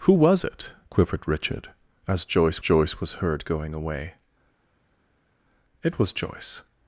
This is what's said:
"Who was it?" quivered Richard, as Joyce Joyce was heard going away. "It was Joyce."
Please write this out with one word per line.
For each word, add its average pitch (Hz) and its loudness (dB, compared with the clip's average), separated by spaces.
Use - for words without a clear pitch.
"Who 190 8
was 180 4
it?" - -8
quivered - 0
Richard, - -4
as 95 -2
Joyce 82 2
Joyce 80 2
was - -8
heard 78 -2
going 78 -6
away. 78 -8
"It 170 -2
was 101 2
Joyce." - -8